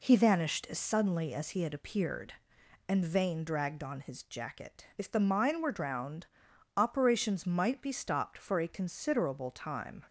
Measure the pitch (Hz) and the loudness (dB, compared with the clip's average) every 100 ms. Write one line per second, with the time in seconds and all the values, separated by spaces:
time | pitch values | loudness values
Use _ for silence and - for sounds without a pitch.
0 | - 233 220 180 160 - - 175 - 220 | 8 8 8 6 2 -4 -6 -8 0 2
1 | 202 170 160 117 - 185 165 143 - 208 | 2 0 -2 -4 -4 -2 -2 -4 -6 -2
2 | 160 131 - - _ _ - - - 190 | -2 -4 -10 -18 _ _ -20 -18 -2 0
3 | 170 185 185 160 160 156 143 147 143 139 | 2 0 0 -2 -2 -2 -2 -4 -8 -10
4 | 135 123 - - 117 - - - - - | -12 -16 -12 -10 -10 -10 -16 -18 -16 -10
5 | 196 214 196 196 247 330 320 214 147 127 | -2 2 2 4 2 0 -2 -2 -4 -4
6 | 135 156 - _ _ _ _ - 233 269 | -6 -10 -14 _ _ _ _ 0 0 4
7 | 254 233 220 190 180 175 196 269 277 254 | 4 4 0 -2 0 0 0 -2 -6 -6
8 | - 143 - - - 185 170 - 180 - | -2 -2 -2 -8 -2 -2 -2 -4 -6 -4
9 | - 277 156 143 127 - 156 135 - - | 0 2 0 -2 -8 -8 -8 -6 -8 -12
10 | - | -18